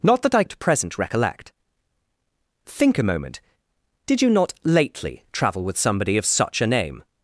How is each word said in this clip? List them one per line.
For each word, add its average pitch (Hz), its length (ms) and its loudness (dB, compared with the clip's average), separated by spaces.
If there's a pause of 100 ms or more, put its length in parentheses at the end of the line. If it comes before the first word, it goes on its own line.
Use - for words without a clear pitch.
"Not 233 200 4
that 262 120 0
I 220 100 4
at - 180 -6
present 143 380 -2
recollect." 104 540 -4 (1120)
"Think - 340 2
a 135 40 0
moment. 80 380 -4 (680)
Did 269 160 2
you 254 80 4
not 202 320 2
lately 156 680 0
travel 98 320 -2
with 92 140 -4
somebody 98 400 0
of 107 80 -2
such - 360 -2
a 113 60 2
name?" 90 360 -2 (220)